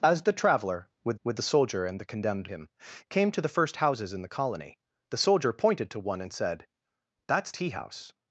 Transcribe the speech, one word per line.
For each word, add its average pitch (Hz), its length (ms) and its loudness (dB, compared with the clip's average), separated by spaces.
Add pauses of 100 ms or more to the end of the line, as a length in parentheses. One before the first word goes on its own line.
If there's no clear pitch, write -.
As 160 200 4
the 208 100 4
Traveler, 107 560 2 (140)
with 117 200 0
with 120 140 -2
the 117 140 -4
Soldier 113 360 4
and 92 120 -4
the - 60 -10
Condemned 101 460 -4
Him, 80 200 -12 (400)
came 202 240 2
to - 80 -2
the 156 80 -2
first - 280 0
houses 117 360 0
in 98 80 -6
the 90 80 -10
colony, 95 500 -6 (300)
the 123 100 -4
Soldier 151 360 4
pointed 196 380 2
to 113 80 -8
one 95 200 -4
and 95 140 -10
said, 87 320 -4 (600)
"That's - 260 -2
tea 180 200 -4
house." - 420 -12 (180)